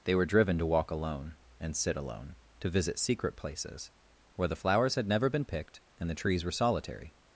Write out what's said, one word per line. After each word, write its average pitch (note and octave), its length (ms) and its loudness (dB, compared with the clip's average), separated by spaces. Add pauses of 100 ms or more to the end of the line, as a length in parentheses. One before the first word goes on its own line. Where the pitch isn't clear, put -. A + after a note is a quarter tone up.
They F#2 120 2
were F2+ 100 6
driven F#2+ 320 6
to E2 80 2
walk D#2+ 240 2
alone, D#2 480 -6 (220)
and D#2+ 180 -6
sit D#2+ 180 0
alone, C2+ 400 -8 (240)
to F#2 120 -2
visit E2+ 260 0
secret - 400 -2
places - 540 -10 (440)
where A2 120 0
the - 80 0
flowers G#2+ 400 2
had A2+ 120 0
never A2 220 2
been D3 160 0
picked - 360 -8 (180)
and E2+ 100 -2
the E2 60 -2
trees F2+ 280 2
were F2 80 -2
solitary. D#2 640 -2 (220)